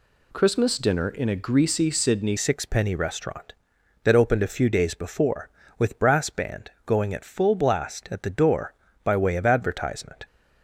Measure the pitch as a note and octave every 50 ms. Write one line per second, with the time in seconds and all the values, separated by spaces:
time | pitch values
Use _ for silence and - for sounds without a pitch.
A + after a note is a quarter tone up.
0 | _ _ _ _ _ _ - - G3 E3+ - B3 A#3+ B3 - - B2 G#2+ F#2 E2+
1 | E2+ G2+ - - C3 A2 G2+ F#2+ - - A#2+ C3+ D#3 D#3 - - D#3+ D#3+ D3 -
2 | - B2+ A2+ G2+ G#2 G#2+ G#2 G2+ - - C3+ - - _ - A#2 G#2 G#2 F#2 D#2
3 | E2+ D#2+ - - - - - - - - - _ _ _ _ _ _ _ _ _
4 | _ A2 A2+ A#2+ A#2 - B2 G#2+ G2+ F#2+ - - B2+ A#2 A2 F#2 F2 E2 - _
5 | E2+ - - - D#3 B2+ - - - - _ _ - - _ _ A#2 A2 - _
6 | A#2 A#2+ C#3 D#3 C#3+ - _ - F#2 - - - - - _ _ _ - A2+ G#2+
7 | G#2 G2+ F#2+ - - - - - F#3 G3+ A3 F#3 C#3+ C3 G#2+ E2 C#2+ - - -
8 | _ - - G2+ - G2 G2 - D#3 D#3+ A2+ C#2 - - _ _ _ _ _ _
9 | _ G#2 G#2 G2 F#2+ F#2+ F2 F2 F#2 A#2 B2 B2+ B2 - - - - B1+ - -
10 | - - - _ - _ _ _ _ _ _ _